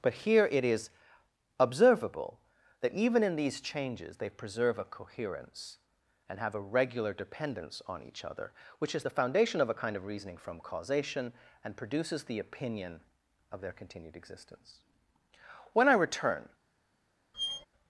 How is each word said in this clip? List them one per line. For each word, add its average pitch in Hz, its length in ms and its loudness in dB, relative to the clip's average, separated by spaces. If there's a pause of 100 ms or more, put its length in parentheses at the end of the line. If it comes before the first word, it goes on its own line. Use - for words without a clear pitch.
But 123 120 2
here 214 380 4
it 135 140 2
is 113 240 2 (680)
observable, 131 800 4 (420)
that 123 120 0
even 233 300 4
in 185 120 2
these 147 260 0
changes 127 560 -6
they 101 120 -4
preserve 113 500 0
a 95 60 -6
coherence, - 920 -10 (500)
and 98 120 -10
have 107 160 -2
a 104 60 -4
regular 117 520 2
dependence 98 760 -8
on 87 140 -6
each - 220 -14
other; - 300 -8 (260)
which 151 160 -4
is 160 80 -4
the 135 100 -4
foundation 170 520 2
of 117 80 2
a 110 40 0
kind 107 220 -4
of 92 80 -6
reasoning 98 320 -8
from 85 240 -12
causation, 127 720 -4 (320)
and 107 120 -10
produces 147 480 -4
the 113 140 -6
opinion 95 600 -8 (500)
of 95 120 -12
their 95 100 -8
continued 82 420 -16
existence. - 680 -20 (920)
When 247 160 8
I 277 60 8
return 139 540 0 (1400)